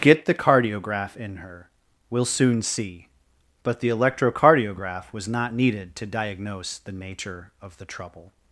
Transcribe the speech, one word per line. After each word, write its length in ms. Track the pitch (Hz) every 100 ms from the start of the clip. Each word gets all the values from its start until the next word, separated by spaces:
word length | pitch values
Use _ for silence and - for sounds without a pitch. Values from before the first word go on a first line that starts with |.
"Get 240 | 143 156
the 80 | -
cardiograph 800 | 170 - 135 117 104 107 101 101
in 220 | - 107 95
her. 300 | 92 87 - _ _ _ _
We'll 160 | 120 123
soon 360 | - 127 117
see." 480 | 104 - 101 87 - _ _ _ _ _
But 180 | 120 117
the 80 | 120
electrocardiograph 1200 | 113 127 - 127 - 147 156 107 95 95 90 -
was 160 | 110 98
not 260 | 117 120
needed 440 | 117 127 107 90 -
to 100 | 107
diagnose 720 | 110 107 95 104 98 90 -
the 140 | -
nature 580 | 95 95 95 101 87 98 _
of 160 | 98 -
the 60 |
trouble. 480 | 92 - 90 82 87 _ _